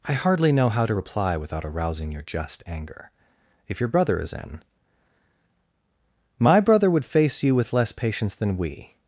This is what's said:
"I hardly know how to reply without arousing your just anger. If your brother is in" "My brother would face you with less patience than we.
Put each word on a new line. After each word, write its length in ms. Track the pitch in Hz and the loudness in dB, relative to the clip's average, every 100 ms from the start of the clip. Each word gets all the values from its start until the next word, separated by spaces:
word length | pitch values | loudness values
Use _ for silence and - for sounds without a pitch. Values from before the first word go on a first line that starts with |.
"I 80 | - | -4
hardly 380 | 139 185 180 160 | -2 0 2 4
know 180 | 139 127 | 4 2
how 160 | 113 | 2
to 100 | 113 | 0
reply 420 | 104 - 107 95 | -2 -2 -2 0
without 300 | 82 76 80 | -2 -4 -6
arousing 460 | 76 80 82 78 78 | -6 -4 -2 -2 -6
your 100 | 76 | -8
just 420 | 73 82 73 - | -8 -8 -8 -12
anger. 460 | - 80 78 - - _ _ _ _ _ - | -10 -10 -10 -14 -20 _ _ _ _ _ -12
If 120 | 90 | -6
your 100 | 120 | 0
brother 300 | 170 185 85 | 0 2 0
is 120 | 80 | -2
in" 320 | - - 78 _ _ _ _ _ _ _ _ _ _ _ _ _ _ _ _ _ _ | -8 -12 -16 _ _ _ _ _ _ _ _ _ _ _ _ _ _ _ _ _ _
"My 220 | 117 190 | 4 4
brother 280 | 208 214 196 | 6 4 4
would 160 | 165 | 2
face 380 | - 160 151 - | 2 2 2 2
you 100 | 139 | 2
with 200 | 127 117 | 2 2
less 180 | 123 117 | 0 0
patience 440 | - 117 - 104 | -2 -4 -2 -4
than 200 | - 104 | -2 -2
we. 400 | 92 82 71 - _ | -2 -4 -6 -18 _